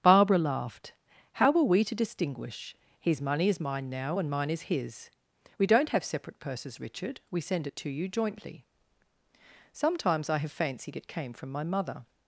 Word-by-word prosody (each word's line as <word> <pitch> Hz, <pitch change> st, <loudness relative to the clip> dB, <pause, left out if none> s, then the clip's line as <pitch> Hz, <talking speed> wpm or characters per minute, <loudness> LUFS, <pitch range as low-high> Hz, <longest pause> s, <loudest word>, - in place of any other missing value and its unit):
Barbara 195 Hz, +1 st, +9 dB
laughed. 145 Hz, -5 st, -3 dB, 0.4 s
"How 270 Hz, -, +7 dB
were 335 Hz, +1 st, +5 dB
we 205 Hz, -6 st, +6 dB
to 220 Hz, -, -4 dB
distinguish? 175 Hz, -, -4 dB, 0.2 s
His 160 Hz, -5 st, +1 dB
money 145 Hz, +6 st, +1 dB
is 205 Hz, -4 st, +2 dB
mine 135 Hz, -4 st, -3 dB
now, 135 Hz, +8 st, -2 dB
and 165 Hz, -7 st, -1 dB
mine 145 Hz, +1 st, -1 dB
is 160 Hz, 0 st, -2 dB
his. -, -, -4 dB, 0.5 s
We 195 Hz, -, +4 dB
don't 235 Hz, +8 st, +6 dB
have -, -, +1 dB
separate -, -, -6 dB
purses, -, -, -8 dB
Richard; -, -, -7 dB
we 175 Hz, -1 st, -1 dB
send 170 Hz, -2 st, -2 dB
it 140 Hz, -, -8 dB
to 150 Hz, -, -5 dB
you 160 Hz, +7 st, -3 dB
jointly." 215 Hz, +1 st, -4 dB, 1.1 s
"Sometimes 185 Hz, -, +1 dB
I 155 Hz, -, +3 dB
have 150 Hz, 0 st, -4 dB
fancied 140 Hz, -8 st, -4 dB
it -, -, -8 dB
came 140 Hz, -8 st, -7 dB
from 135 Hz, +3 st, -11 dB
my 145 Hz, +2 st, -4 dB
mother." 180 Hz, -8 st, -3 dB
165 Hz, 180 wpm, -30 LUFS, 145-195 Hz, 1.1 s, Barbara